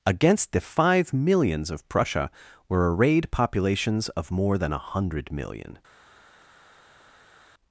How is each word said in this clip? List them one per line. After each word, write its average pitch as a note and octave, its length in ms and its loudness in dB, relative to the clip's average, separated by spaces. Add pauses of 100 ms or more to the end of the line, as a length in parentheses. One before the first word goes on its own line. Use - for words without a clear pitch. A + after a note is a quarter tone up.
Against D#3 480 2
the - 100 2
five F3+ 520 2
millions C3 560 2
of D#2 180 -10
Prussia - 440 -2 (360)
were F2 280 2
arrayed D#3 340 2
populations G#2+ 800 0
of - 220 -6
more G2 260 0
than D#2+ 160 -2
a C#2 60 -4
hundred D#2+ 520 -6
million. G#1 460 -10 (1900)